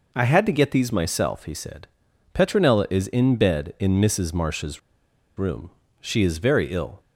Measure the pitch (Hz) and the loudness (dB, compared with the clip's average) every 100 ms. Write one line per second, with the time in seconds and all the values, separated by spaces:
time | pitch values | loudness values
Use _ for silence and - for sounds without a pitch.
0 | _ 127 120 170 220 143 139 135 123 107 | _ -2 4 4 4 0 2 2 0 -2
1 | 82 - 78 52 - 76 - - - _ | -2 -2 -4 -4 -12 -12 -12 -16 -20 _
2 | _ _ _ - 190 208 165 107 - 95 | _ _ _ -2 0 4 4 4 2 -2
3 | 95 123 131 120 101 76 73 - 98 95 | 0 0 2 4 2 2 -6 -4 0 4
4 | 104 - 85 85 80 - 78 - _ _ | 2 0 -4 -4 -4 -6 -10 -10 _ _
5 | _ _ _ - 95 65 - _ _ _ | _ _ _ -8 -6 -6 -12 _ _ _
6 | - 117 92 80 127 143 78 87 71 - | -6 0 0 0 0 0 0 -4 -6 -12
7 | _ | _